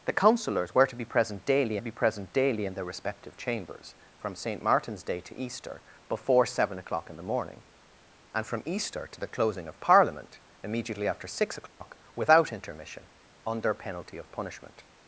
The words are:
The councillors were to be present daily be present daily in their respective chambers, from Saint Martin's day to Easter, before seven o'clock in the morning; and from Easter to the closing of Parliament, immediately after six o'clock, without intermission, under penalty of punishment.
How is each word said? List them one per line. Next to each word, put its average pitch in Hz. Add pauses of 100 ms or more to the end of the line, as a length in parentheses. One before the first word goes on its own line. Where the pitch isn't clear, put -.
The 123
councillors 135
were 131
to -
be 120
present 107
daily 127
be 117
present 104
daily 127
in 95
their 92
respective -
chambers, - (220)
from 98
Saint -
Martin's 113
day 90
to -
Easter, - (260)
before 123
seven 101
o'clock 92
in 80
the 87
morning; 113 (720)
and 110
from -
Easter 160
to -
the 98
closing 95
of -
Parliament, 113 (220)
immediately 107
after 90
six -
o'clock, - (180)
without 151
intermission, 80 (420)
under 110
penalty 90
of 82
punishment. - (220)